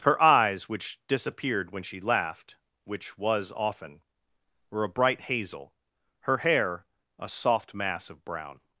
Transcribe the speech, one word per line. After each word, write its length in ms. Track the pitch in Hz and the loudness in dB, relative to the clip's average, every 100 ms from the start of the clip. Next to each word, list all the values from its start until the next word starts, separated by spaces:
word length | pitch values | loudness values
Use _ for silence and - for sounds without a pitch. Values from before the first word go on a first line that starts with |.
Her 180 | 143 147 | 2 6
eyes, 480 | 160 135 107 95 - | 8 8 6 0 -6
which 320 | 107 - - - | -8 -8 -12 -2
disappeared 640 | 131 143 - 139 107 85 | -2 -2 -4 -2 -2 -4
when 120 | 98 | -8
she 180 | 90 95 | -8 -8
laughed, 540 | 98 113 82 82 - - _ _ | 0 0 0 -8 -20 -20 _ _
which 340 | - 101 - - | -10 -10 -10 -4
was 340 | 107 110 98 | 0 0 -2
often, 460 | 107 107 101 78 76 _ _ _ _ _ _ _ | -4 -4 -4 -14 -16 _ _ _ _ _ _ _
were 120 | 107 | -4
a 60 | 107 | -2
bright 320 | 90 127 131 | 2 2 2
hazel; 540 | - 123 98 73 69 _ _ _ _ _ | -4 -4 -4 -10 -14 _ _ _ _ _
her 160 | - 131 | -2 0
hair 480 | 165 151 98 87 _ _ _ - | 2 2 2 -2 _ _ _ -12
a 100 | 101 | -10
soft 460 | - 127 113 - | -2 2 2 0
mass 340 | 101 98 87 - | -4 -4 -4 -8
of 160 | 78 | -14
brown. 360 | - 85 76 67 _ _ | -8 -8 -8 -14 _ _